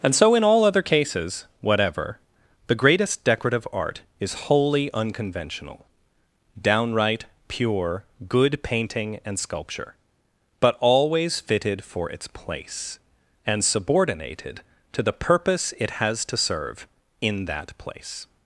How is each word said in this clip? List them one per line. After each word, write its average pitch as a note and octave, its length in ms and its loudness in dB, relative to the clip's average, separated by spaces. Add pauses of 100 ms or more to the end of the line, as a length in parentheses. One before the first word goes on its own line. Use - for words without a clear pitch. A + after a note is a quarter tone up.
And C3+ 120 2
so A3 200 8
in A3+ 80 4
all A3 200 6
other G3+ 180 4
cases C3+ 640 -2 (160)
whatever, G2+ 580 0 (480)
the A#2+ 80 2
greatest D#3 480 2
decorative A#2 480 0
art F#2 300 -6 (180)
is - 260 -6
wholly C#3+ 480 2
unconventional F#2 960 -8 (720)
downright, A2 680 2 (220)
pure, G2 560 -2 (240)
good C3+ 360 2
painting A2 600 -4
and G2+ 160 -6
sculpture, - 560 -10 (640)
but A#2+ 200 4
always D3+ 600 2
fitted G2+ 440 -2
for E2+ 260 -6
its - 180 -12
place; - 720 -12 (480)
and G#2+ 180 0
subordinated F2+ 960 -2 (320)
to A#2 100 -2
the G#2 100 0
purpose - 640 0
it A2 140 -4 (100)
has A2 240 0
to - 120 -6
serve D2+ 500 -4 (340)
in G#2 240 -2
that D2+ 320 -8
place. - 480 -14 (200)